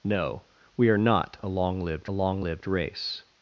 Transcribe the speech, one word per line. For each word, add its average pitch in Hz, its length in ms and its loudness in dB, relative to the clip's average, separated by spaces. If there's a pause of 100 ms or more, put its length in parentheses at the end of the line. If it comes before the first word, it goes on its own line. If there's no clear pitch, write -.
"No; 92 380 -2 (340)
we 120 140 4
are 107 80 6
not 107 460 2
a 104 40 -6
long 92 320 0
lived 85 300 -4
long 95 300 0
lived 85 280 -6
race. - 560 -4 (200)